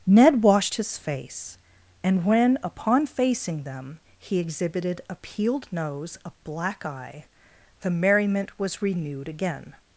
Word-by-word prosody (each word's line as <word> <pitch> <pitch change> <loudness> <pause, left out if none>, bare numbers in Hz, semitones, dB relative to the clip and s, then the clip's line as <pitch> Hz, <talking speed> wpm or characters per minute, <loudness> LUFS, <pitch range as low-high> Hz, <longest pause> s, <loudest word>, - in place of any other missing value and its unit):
Ned 235 +6 +8
washed 200 -2 +5
his 220 -1 -4
face, 130 - -8 0.4
and 185 -1 +2
when, 235 +5 +5
upon 255 +7 +1
facing 250 - -2
them, 135 +3 -12 0.2
he 190 -3 -3
exhibited 175 +2 -4
a 185 - -9
peeled 235 +10 -3
nose 160 -1 -6
a 170 - -11
black 165 +5 -6
eye, 145 +1 -11 0.6
the 185 - -2
merriment 200 +3 +2
was 195 +2 -4
renewed 155 -8 -4
again. 160 0 -6
185 Hz, 130 wpm, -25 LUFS, 155-210 Hz, 0.6 s, Ned